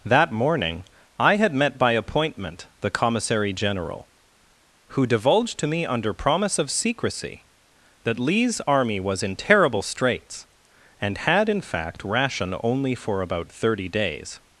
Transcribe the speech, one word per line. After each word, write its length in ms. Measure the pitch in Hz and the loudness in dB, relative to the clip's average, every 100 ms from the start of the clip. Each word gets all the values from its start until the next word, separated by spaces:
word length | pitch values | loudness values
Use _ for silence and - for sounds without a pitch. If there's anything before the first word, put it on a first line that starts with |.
That 260 | - 131 165 | 6 4 6
morning 520 | 110 135 165 85 85 - _ _ - | 2 2 2 0 -4 -12 _ _ 2
I 160 | 131 | 4
had 180 | 202 214 | 6 2
met 240 | 135 143 127 | 2 0 4
by 140 | 123 | 2
appointment 720 | 117 104 165 156 - 92 85 - _ | 4 0 -2 -2 -4 -10 -10 -20 _
the 80 | 104 | -4
Commissary 640 | - 117 113 - 110 101 | 0 0 0 0 0 0
General, 540 | 95 104 98 82 - - _ _ _ _ _ _ _ _ | -2 -2 -2 -6 -8 -14 _ _ _ _ _ _ _ _
who 180 | - | 0
divulged 540 | 123 117 123 196 240 - | 2 4 4 4 2 -4
to 80 | 147 | -4
me 180 | 165 | -2
under 260 | 165 120 107 | -2 -2 -2
promise 460 | - 143 165 202 - | 0 0 2 0 -2
of 140 | 147 | -2
secrecy 760 | - 226 233 107 - - - _ _ _ _ _ _ | -2 -2 -2 -4 -4 -10 -12 _ _ _ _ _ _
that 160 | 117 117 | -4 -2
Lee's 420 | 127 202 247 - | 0 2 0 -2
army 380 | - 139 120 101 | 2 2 2 0
was 220 | 95 95 | -2 -2
in 140 | 101 | -4
terrible 480 | 95 - 208 156 110 | -4 2 4 4 0
straits, 640 | - - 127 92 - - - _ _ _ - _ | -4 -2 0 0 -6 -18 -18 _ _ _ -20 _
and 200 | 101 98 | -4 -2
had 300 | - 180 220 | 2 2 2
in 120 | 208 | -2
fact 420 | - 87 82 - | -4 -6 -6 -8
ration 520 | 101 113 135 - 90 92 | -2 0 0 -2 -4 -2
only 320 | 117 131 135 | -2 0 -2
for 260 | 120 - 98 | -4 -2 -2
about 300 | 90 85 82 | -2 -4 -6
thirty 360 | - 113 104 92 | -2 -2 0 -2
days. 540 | 107 98 73 - - _ _ | -2 -2 -4 -12 -16 _ _